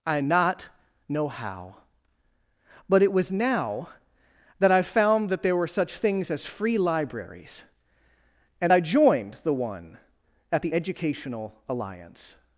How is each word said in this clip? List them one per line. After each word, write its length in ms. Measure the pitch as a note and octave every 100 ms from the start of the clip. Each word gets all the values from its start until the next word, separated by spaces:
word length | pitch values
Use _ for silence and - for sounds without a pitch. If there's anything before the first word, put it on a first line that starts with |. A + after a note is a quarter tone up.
I 160 | - D3
not 480 | C#3+ F3 F3 - - _ _ _ -
know 200 | D3 D3
how 480 | B2 A2 F#2 F2+ - _ _ _ _ _ _ _ _ _ - -
but 160 | F#3+
it 100 | G3
was 180 | F#3+ F#3
now 560 | F#3+ B3 A#3 A#2 G#2+ E3+ - _ _ _ _ _ _
that 120 | F#3+
I 100 | F#3
found 480 | F3+ A3+ G#3 A3 G#3
that 140 | F3+
there 120 | F#3
were 120 | F3+ E3
such 260 | - F3
things 360 | - G#3 G3 F3
as 140 | D3+
free 320 | - - A3+ A3+
libraries 880 | F3 D#3+ C#3+ A#2 F2+ F2 - - - _ _ _ _ _ _ _ _ _
and 140 | F3
I 80 | F3+
joined 560 | D#3+ B3 D4 C#3 G2+ A2
the 100 | D#3+
one 440 | C3+ A#2 F#2+ E2+ G#2+ _ _ _ _ _
at 120 | D#3
the 140 | E3+
Educational 800 | E3 E3+ - D#3+ C3+ C3+ A#2 G#2+ _ -
Alliance. 680 | B2 G2 F2+ F2 - - - _